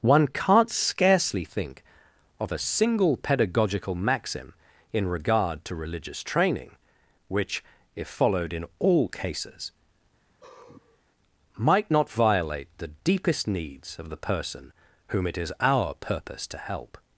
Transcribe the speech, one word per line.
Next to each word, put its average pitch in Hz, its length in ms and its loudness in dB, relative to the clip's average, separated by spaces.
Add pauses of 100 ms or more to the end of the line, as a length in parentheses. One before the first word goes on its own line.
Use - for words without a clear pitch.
One 143 260 6
can't 214 420 4
scarcely 180 760 2
think 73 380 -8 (560)
of 104 120 -4
a 160 60 -2
single 208 600 2
pedagogical 101 800 0
maxim 92 580 -4 (380)
in 101 160 0
regard 87 580 0
to 90 100 -8
religious 80 480 -8
training 160 480 0 (560)
which, 98 360 -4 (320)
if - 120 -8
followed 92 440 0
in 85 140 -6 (140)
all 175 280 4
cases, - 640 -8 (1900)
might 160 340 2
not 151 180 4
violate 85 600 2 (100)
the 78 120 -8 (120)
deepest 180 460 0
needs 80 500 -6
of 80 100 -12
the 76 80 -8
person 73 560 -4 (360)
whom 92 180 0
it 85 100 -4
is 85 240 -4
our 117 340 2
purpose - 540 -8
to - 100 -12
help. - 400 -10 (200)